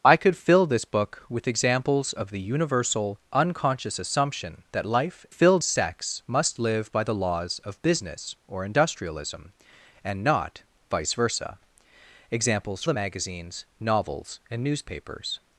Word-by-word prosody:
I - - +11
could 190 +1 +4
fill 185 +1 +6
this 115 -8 +1
book 105 -2 -2
with 120 +1 -5
examples 130 +3 +2
of 105 -3 -7
the 100 - -6
universal, 120 -4 0
unconscious 135 - +1
assumption 140 +10 -2
that - - -2
life 120 - -1
fill 180 +2 +6
sex - - 0
must - - +1
live 110 -1 -1
by 110 0 +1
the 115 0 -2
laws 90 -2 -2
of 100 -1 -12
"business" 170 +1 -1
or 95 -1 -7
industrialism, 105 - -1 0.5
and 100 0 -5
not - - +1 0.3
vice - - 0
versa; 120 -1 -1 0.7
examples 105 -5 0
the - - +2
magazines, 90 -3 -4 0.2
novels, 110 -2 -2
and 115 +2 -5
newspapers. 145 0 -5
115 Hz, 135 wpm, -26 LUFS, 100-140 Hz, 0.7 s, I